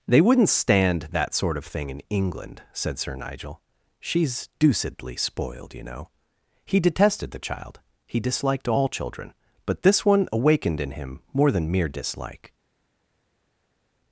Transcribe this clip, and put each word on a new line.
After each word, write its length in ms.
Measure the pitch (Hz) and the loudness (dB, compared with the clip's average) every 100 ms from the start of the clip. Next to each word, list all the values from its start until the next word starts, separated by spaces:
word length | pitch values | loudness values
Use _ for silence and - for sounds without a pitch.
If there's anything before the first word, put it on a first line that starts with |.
| - | 6
"They 140 | 123 | 6
wouldn't 280 | 196 254 208 | 6 6 4
stand 600 | - - 98 95 87 76 | 2 4 4 4 0 -2
that 220 | 78 76 | -4 -2
sort 240 | - 92 73 | -2 -2 -2
of 80 | |
thing 240 | - 80 71 | -6 -8 -8
in 120 | 65 - | -10 -4
England," 540 | 104 95 65 53 55 - | -2 -2 -4 -12 -16 -16
said 240 | - - 69 | -6 -6 -6
Sir 180 | - | -8
Nigel. 460 | 65 62 69 71 69 _ _ _ _ | -8 -10 -10 -12 -14 _ _ _ _
"She's 500 | - 175 151 123 - _ | -4 0 0 -2 -12 _
deucedly 580 | 151 107 71 - 64 | 4 4 -2 -8 -12
spoiled, 600 | 62 - - 64 60 - | -6 -6 -4 -8 -8 -14
you 80 | 60 | -12
know." 260 | 58 62 85 _ _ _ _ _ | -12 -12 -14 _ _ _ _ _
He 140 | - 196 | 0 2
detested 520 | 170 165 202 - - | 2 4 4 4 -8
the 80 | - | -8
child. 400 | - - - - _ _ _ | -8 -8 -10 -18 _ _ _
He 120 | 120 | -4
disliked 480 | 123 - 135 135 - | -2 -2 -2 -2 0
all 220 | 131 135 | 0 0
children, 440 | - - - 98 _ _ _ | -4 -8 -8 -14 _ _ _
but 180 | - 95 | -4 2
this 220 | 190 - | 4 4
one 220 | - 101 - | 4 4 2
awakened 480 | 113 139 156 92 78 | 2 4 2 0 -2
in 100 | 71 | -4
him 300 | 73 67 67 _ | -6 -10 -12 _
more 180 | 135 147 | 2 2
than 200 | 98 80 | 2 0
mere 180 | 92 80 | 0 0
dislike. 600 | 69 64 - 60 - - _ _ _ _ _ _ _ _ _ _ _ _ _ _ _ _ | -4 -8 -8 -10 -12 -20 _ _ _ _ _ _ _ _ _ _ _ _ _ _ _ _